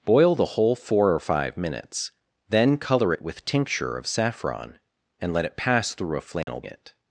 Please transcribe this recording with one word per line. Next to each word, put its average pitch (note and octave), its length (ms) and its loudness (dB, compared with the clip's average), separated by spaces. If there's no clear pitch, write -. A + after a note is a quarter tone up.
Boil D#3 320 6
the G#2 220 0
whole A2+ 180 4
four G#2 380 2
or D#2 60 0
five D2 360 -2
minutes, D#2+ 560 -6
then A#2+ 280 4
color A#2+ 360 2
it D#2+ 100 -2
with D#2+ 240 -10
tincture C#2 520 -2
of B1+ 100 -10
saffron, C2 720 -4
and F2 120 -2
let E2 120 0
it - 120 -8
pass B2 360 -2
through D#2+ 240 -4
a - 100 -8
flannel B1+ 360 -6
it. - 300 -18